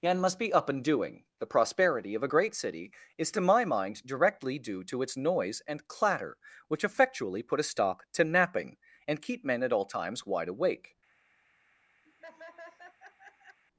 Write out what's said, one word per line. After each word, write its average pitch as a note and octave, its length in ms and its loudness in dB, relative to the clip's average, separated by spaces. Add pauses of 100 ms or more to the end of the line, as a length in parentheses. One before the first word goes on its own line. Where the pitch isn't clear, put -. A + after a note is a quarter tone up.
And F3+ 160 4
must F#3 200 0
be A3+ 120 -2
up E3+ 160 4
and C3+ 160 -2
doing. A#2+ 420 0 (140)
The - 60 -4
prosperity A#2 680 2
of A2 80 0
a C#3 40 -2
great D#3 300 2
city F2 380 -6 (240)
is D#3+ 140 -4
to G#3 100 -2
my G#3 240 6
mind G#2 400 -2
directly C3+ 520 0
due G#2 280 -8
to B2+ 160 -4
its C3 160 -4
noise C3 500 -2
and D3+ 220 -10
clatter, E3 480 -2 (320)
which D#3 160 -2
effectually A#2 580 0
put C#3+ 160 -2
a D3+ 40 0
stop F#2+ 400 0 (100)
to E3+ 100 2
napping, D#3+ 540 0 (300)
and D3 140 -2
keep B3 220 -8
men B2 180 0
at A#2+ 120 0
all G2+ 120 2
times G2 400 -6
wide E2+ 220 -2
awake." B2 480 -4 (2750)